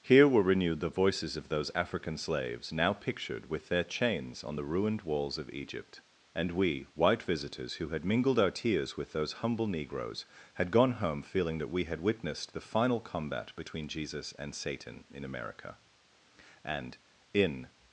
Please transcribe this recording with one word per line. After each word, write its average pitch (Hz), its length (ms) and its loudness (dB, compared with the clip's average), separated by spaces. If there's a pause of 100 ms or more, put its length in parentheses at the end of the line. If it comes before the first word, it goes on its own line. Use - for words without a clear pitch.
Here 139 240 10
were 127 140 6
renewed 90 380 4
the 82 100 -2
voices 82 480 0
of 71 120 -10
those 76 260 0
African 87 420 -4
slaves 65 560 -4
now 82 180 4
pictured - 600 -6
with - 180 -6
their 87 140 2
chains 80 600 -4
on 73 140 -6
the 73 80 -4
ruined 104 380 0
walls 71 360 -2
of 69 120 -8
Egypt; - 500 -10 (340)
and 87 200 -2
we 82 420 0
white 95 260 4
visitors 69 540 -4
who 82 140 -6
had 76 160 -4
mingled 120 340 2
our 98 100 6
tears 85 460 0
with 73 160 -8
those 78 320 -4
humble 117 240 0
negroes 67 580 -6 (280)
had 90 180 -2
gone 123 220 6
home 82 280 0
feeling 82 360 -2
that 73 120 -4
we 87 140 0
had 80 160 -4
witnessed 85 540 -2
the 80 80 -8
final 117 400 0
combat 71 560 -6
between 80 320 -8
Jesus 73 500 -8
and 73 160 -8
Satan 64 560 -8
in 69 140 -10
America. 62 520 -10 (880)
And 67 340 -6 (360)
in 73 340 2 (260)